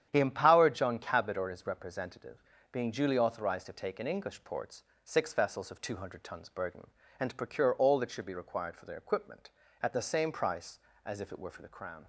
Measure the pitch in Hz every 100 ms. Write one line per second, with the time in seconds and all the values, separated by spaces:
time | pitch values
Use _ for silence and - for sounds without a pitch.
0 | _ 143 135 127 151 170 160 127 127 117
1 | - 123 107 98 92 90 - 92 92 92
2 | 92 - - 58 _ _ _ 127 120 110
3 | 143 131 113 - 104 92 - - 95 95
4 | 123 196 - - - 71 - - _ _
5 | - 156 156 - 101 - 92 92 - 95
6 | 92 90 - 87 82 - 90 - - _
7 | _ - 127 - 120 - 135 - 131 143
8 | 120 - 95 90 85 95 85 - - 85
9 | - 202 - - - _ _ _ 120 123
10 | - 160 160 - 107 87 - - _ _
11 | - 101 98 - 90 - 82 - 95 80